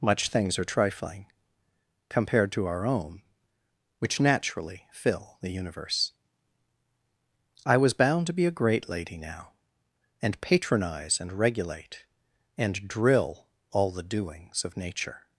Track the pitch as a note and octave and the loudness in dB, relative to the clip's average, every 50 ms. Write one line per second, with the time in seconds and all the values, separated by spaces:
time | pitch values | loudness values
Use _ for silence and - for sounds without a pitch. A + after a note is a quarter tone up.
0 | - G#2+ G2+ - - - - A#2+ G#2 F#2 F2+ - F2+ - - B2 G#2 G2 - - | 4 4 2 2 0 0 2 2 2 2 0 -2 -2 0 2 2 2 2 0 -4
1 | - E2 E2+ G2+ G2 _ _ _ _ _ _ _ _ _ _ _ _ _ _ _ | -8 -8 -8 -12 -16 _ _ _ _ _ _ _ _ _ _ _ _ _ _ _
2 | _ _ - B2 G#2+ - - A2+ G2+ G2+ - A2+ G2 F2 F2 F2 G2 B2 C3+ G#2+ | _ _ 0 0 2 4 4 2 2 2 0 -2 -2 -2 -2 -2 0 0 0 0
3 | D#2 D#2 E2+ F#2+ _ _ _ _ _ _ _ _ _ _ _ _ _ _ _ _ | -2 -6 -10 -16 _ _ _ _ _ _ _ _ _ _ _ _ _ _ _ _
4 | - - - - C#3+ C#3+ C#3 - - - - - E2 D#2+ F#2+ F#2 _ _ - - | -4 -4 2 4 4 4 4 2 0 -4 -6 -6 -10 -10 -12 -14 _ _ -20 0
5 | - B2 F#2+ - - - _ _ - F#2 F#2 F#2+ F#2 F2 - - - - - - | 0 0 0 0 -8 -16 _ _ -8 -6 -6 -4 -6 -6 -8 -10 -8 -6 -4 -4
6 | - - _ _ _ _ _ _ _ _ _ _ _ _ _ _ _ _ _ _ | -4 -4 _ _ _ _ _ _ _ _ _ _ _ _ _ _ _ _ _ _
7 | _ _ _ _ _ _ _ _ _ _ _ - - C#3 A#2+ C3 C#3 B2+ - - | _ _ _ _ _ _ _ _ _ _ _ -6 2 4 6 6 6 4 4 4
8 | B2+ C3+ D#3 E3+ E3+ E3+ F3 F3+ F3 F3 E3 - A#2+ A2+ A2 A2 - - F2 E2+ | 4 4 4 2 0 0 0 0 0 0 0 2 2 4 4 2 0 -4 -6 -6
9 | E2 - F2+ E2 D#2 D#2+ D#2+ D#2+ D#2+ - _ _ _ _ _ _ _ _ _ _ | -6 -8 -10 -10 -10 -10 -12 -12 -14 -18 _ _ _ _ _ _ _ _ _ _
10 | _ _ _ _ - G#2+ - - - - F3+ F3 - - B2+ G#2+ F#2 E2+ D#2+ D2 | _ _ _ _ -2 -2 -2 -4 0 2 2 2 2 0 0 0 0 -2 -6 -8
11 | D2 D2+ - - F2+ F2 F#2+ G2 G#2+ A#2+ A#2 A2+ F2+ E2+ D2+ D#2+ - _ - - | -4 -4 -4 -4 -4 -8 -2 0 0 2 2 0 -4 -4 -6 -10 -12 _ -20 -20
12 | _ _ _ _ _ _ _ _ _ _ _ - A#2+ G#2 F#2 F#2+ G2+ F#2+ - A2 | _ _ _ _ _ _ _ _ _ _ _ -2 -2 -2 -2 -4 -8 -8 -2 2
13 | A2 B2+ C3+ A#2+ E2 C#2+ D#2 - _ _ _ _ _ _ - G2+ G2 F#2+ F2+ F#2 | 4 6 6 6 4 0 -6 -12 _ _ _ _ _ _ 2 2 2 2 0 -6
14 | F2 F#2 A2 G#2+ G2+ E2 D2+ E2 F2 F2+ - - - F2+ - G2 F2+ F2 F2 - | -8 -4 -4 -4 -4 -6 -10 -14 -18 -10 -10 -8 -8 -6 -8 -6 -8 -6 -6 -6
15 | - - - - _ _ _ | -8 -8 -10 -14 _ _ _